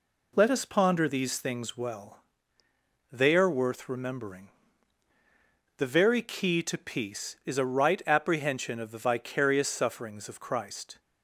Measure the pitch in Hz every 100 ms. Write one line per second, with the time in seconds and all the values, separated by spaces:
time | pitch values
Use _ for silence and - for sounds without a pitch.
0 | _ _ _ - 226 262 - - 185 175
1 | 151 131 127 - 135 120 113 - 120 107
2 | 104 - _ _ _ _ _ _ _ _
3 | _ 120 139 170 190 135 127 127 - 127
4 | 127 131 107 95 98 _ _ _ _ _
5 | _ _ _ _ _ _ _ _ 131 151
6 | 202 240 - - 190 170 165 170 - 147
7 | 101 104 - - - 131 131 131 147 185
8 | - 151 - 160 143 131 - 117 110 113
9 | 123 120 - - 139 139 139 - 123 -
10 | 113 104 - - - 127 101 - - -
11 | _ _